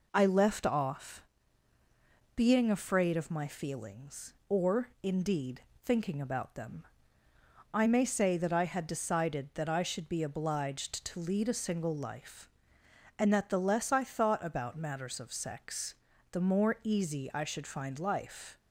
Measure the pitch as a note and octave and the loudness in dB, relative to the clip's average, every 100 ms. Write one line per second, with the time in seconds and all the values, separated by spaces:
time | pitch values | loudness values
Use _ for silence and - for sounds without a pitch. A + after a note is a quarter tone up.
0 | _ G3+ G3 F#3+ G#3 - - C#3+ C3+ - | _ 4 6 6 4 4 0 0 -2 -4
1 | - - _ _ _ _ _ _ _ _ | -14 -18 _ _ _ _ _ _ _ _
2 | _ _ _ - A#3 B3+ A#3 G3+ - F#3+ | _ _ _ 2 6 6 6 2 2 2
3 | F3 E3 D3+ D#3+ C#3+ - D3 C3+ G#2+ G2+ | 4 0 -2 -6 -6 -6 -6 -6 -10 -14
4 | C#3+ - - _ _ G3+ F3+ G#3+ B3 _ | -16 -16 -16 _ _ 2 4 2 -2 _
5 | F#3+ F#3 F3+ F3 B2+ B2 - _ - A3+ | -2 0 2 0 -2 -10 -16 _ 0 0
6 | G3+ C#3+ C3 B2+ - - A#2 D#3+ - _ | 2 -6 -4 -4 -6 -10 -12 -12 -16 _
7 | _ _ _ _ _ - - G#3+ A3 A#3+ | _ _ _ _ _ -20 -6 2 4 4
8 | C4 - G3 F3+ E3+ E3+ F3 F#3+ D#3+ E3 | 2 2 2 2 2 2 2 -2 -4 -6
9 | - E3+ E3 C#3+ C#3 - D#3+ E3 F3+ - | -2 0 0 -2 -8 -6 -2 0 -2 -4
10 | D#3 E3 D3+ D3+ D#3 D3+ C#3 C#3 - - | -4 -2 -2 -2 -2 -2 -2 -6 -8 -8
11 | - F3 E3+ G3+ A3 A#3 - E3+ E3 D3+ | -10 -8 -2 0 0 -2 -4 -2 -2 -4
12 | A#2+ A2+ - - - _ _ _ _ - | -6 -10 -16 -20 -20 _ _ _ _ -20
13 | - - G#3 G3+ - F#3+ F#3+ A3 - C4+ | -20 2 4 4 2 0 2 2 2 0
14 | B3+ - A3 G#3+ E3+ D3+ A#2+ D#3 D#3 C3+ | 0 2 2 2 -2 -4 -6 -6 -6 -6
15 | B2+ - A#2 - - A2 - - - - | -8 -10 -10 -8 -8 -10 -10 -8 -8 -12
16 | _ _ _ F3+ F#3 F#3+ G#3+ A3 A3 G#3 | _ _ _ 0 2 4 4 2 0 0
17 | F3+ D3 C3 D3 D#3 - C#3+ D3 C3+ C3+ | 0 -4 -4 -4 -4 -6 -8 -8 -8 -4
18 | F#3+ F3 A2 - - - _ | -2 -2 -4 -16 -18 -20 _